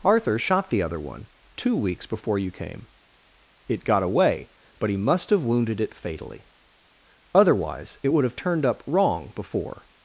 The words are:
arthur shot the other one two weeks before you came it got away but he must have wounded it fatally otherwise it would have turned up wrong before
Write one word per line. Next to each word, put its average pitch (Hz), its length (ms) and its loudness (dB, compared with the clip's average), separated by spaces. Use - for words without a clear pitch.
arthur 185 360 4
shot 190 320 0
the 104 120 2
other 82 180 -2
one 69 280 -10
two 240 200 0
weeks 98 300 0
before 107 320 -2
you 95 140 -2
came 82 360 -10
it 107 160 -4
got 101 180 4
away 95 480 0
but 107 100 0
he 101 60 0
must 123 340 0
have 185 140 2
wounded 117 360 0
it 110 140 -2
fatally 60 520 -10
otherwise 90 720 2
it 139 60 2
would 147 160 4
have 123 120 -2
turned 165 300 -2
up 120 200 0
wrong 113 480 0
before - 540 -6